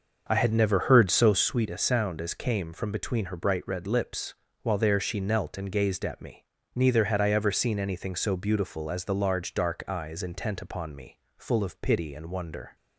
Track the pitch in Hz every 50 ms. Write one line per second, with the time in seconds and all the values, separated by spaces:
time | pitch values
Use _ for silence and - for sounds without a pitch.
0 | _ _ _ _ _ - 110 104 123 113 110 113 110 104 104 92 - - 131 123
1 | 107 90 - - 120 110 101 - - - - 123 113 98 87 - - - 127 117
2 | 110 95 82 82 85 85 - - - 127 117 104 87 82 85 - - 107 98 107
3 | - - 127 117 101 87 92 85 - 98 95 90 - - 98 90 87 98 117 123
4 | - - - - - - - _ _ _ _ _ _ 120 107 101 110 107 101 101
5 | - - - 101 95 98 110 110 85 76 - 95 98 98 95 101 101 98 90 -
6 | - 85 - _ 80 78 - - _ _ _ _ _ _ _ 123 127 131 117 117
7 | 104 101 113 101 104 104 104 107 104 104 98 - - 123 107 101 98 98 95 -
8 | - 95 92 - - 107 95 92 95 104 107 101 95 - - 78 78 78 87 90
9 | - - 98 98 101 95 92 92 87 - _ 104 90 85 82 - - - 95 87
10 | 78 78 80 85 87 87 87 - - 113 101 - - - - 92 82 78 73 69
11 | 64 - _ _ _ _ _ _ - - 127 110 101 92 - _ - - 123 90
12 | 82 76 69 71 80 85 90 92 87 82 78 71 - - - _ _ _ _